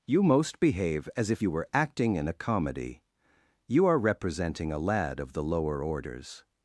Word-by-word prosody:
"You - - +3
most 155 -4 +4
behave 85 - +1
as 115 -2 0
if 115 -1 0
you 100 -3 +1
were 80 +1 -3
acting 135 -7 +2
in 75 -4 -2
a 85 - -3
comedy. 60 0 -4 0.6
You 190 - +5
are 165 -3 +6
representing 85 - -2
a 75 - -4
lad 80 -6 -1
of 65 -2 -9
the 75 - -4
lower 75 -3 -2
orders. 70 -4 -8
85 Hz, 180 wpm, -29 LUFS, 75-115 Hz, 0.6 s, are